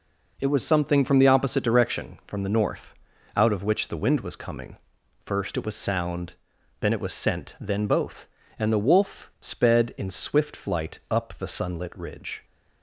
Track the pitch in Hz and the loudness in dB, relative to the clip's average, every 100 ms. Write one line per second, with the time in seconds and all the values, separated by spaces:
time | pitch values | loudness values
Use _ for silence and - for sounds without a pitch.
0 | _ _ _ _ 139 143 - 151 143 143 | _ _ _ _ 0 0 2 2 4 2
1 | 131 139 135 131 131 139 120 120 120 - | 4 6 6 6 2 0 2 2 2 -2
2 | - 87 - 101 98 110 90 - - - | -8 -16 -8 -4 0 2 0 -2 -16 -20
3 | _ _ _ - 113 101 101 107 - 80 | _ _ _ 2 2 2 -2 -2 -2 -2
4 | 104 147 90 - - 71 64 - _ _ | 0 0 -2 -10 -10 -10 -12 -16 _ _
5 | _ _ - 98 98 131 110 - - 92 | _ _ -4 -4 -2 -6 -4 -4 -2 -2
6 | 87 87 87 - _ _ _ _ 104 110 | -2 -4 -8 -12 _ _ _ _ -2 -2
7 | 92 - - 87 - - 101 101 104 156 | -2 -2 -2 -4 -10 -12 -4 -2 0 0
8 | 143 - - _ _ - 110 110 110 185 | -2 -10 -20 _ _ -4 0 2 4 4
9 | 202 - - _ - - 117 117 117 - | 2 -8 -20 _ -14 0 4 4 2 -4
10 | 95 - - 147 147 - - 85 80 - | -6 -6 -2 -2 -2 -10 -4 -4 -4 -10
11 | _ 113 - - 95 - 90 85 87 - | _ -2 -2 -8 -6 -4 -4 -4 -6 -8
12 | 82 - - - _ _ _ _ | -10 -10 -14 -14 _ _ _ _